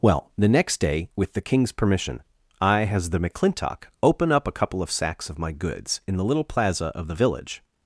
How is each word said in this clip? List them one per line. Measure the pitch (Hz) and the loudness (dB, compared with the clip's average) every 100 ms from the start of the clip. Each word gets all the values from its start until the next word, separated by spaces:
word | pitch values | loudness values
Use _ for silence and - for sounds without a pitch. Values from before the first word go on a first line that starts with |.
"Well, | 110 73 - | 4 2 -2
the | - 104 | 2 4
next | 135 175 - | 4 2 0
day, | 80 78 87 | 0 0 -4
with | - 95 | -4 -2
the | - | -4
King's | - 131 123 | 0 2 2
permission, | - 104 92 - 60 _ _ _ _ | 0 2 2 -2 -10 _ _ _ _
I | 95 104 | 2 2
has | 107 101 85 | 2 -2 -2
the | 85 | -2
McClintock | 87 - 190 - - - - _ | -2 0 -2 0 -6 -8 -18 _
open | 147 165 170 | 2 2 2
up | 147 - | 0 0
a | |
couple | - 104 92 | -2 -2 -2
of | - | -4
sacks | - 80 82 - | -2 -4 -4 -10
of | 80 | -6
my | 80 | -6
goods | 76 87 50 - - - | -4 -6 -6 -8 -8 -4
in | 92 | -2
the | |
little | 101 151 | 0 -2
plaza | 151 - 104 87 80 | -2 0 0 0 -4
of | - 82 | -6 -8
the | |
village. | 82 123 65 - - _ _ | 0 0 0 -10 -16 _ _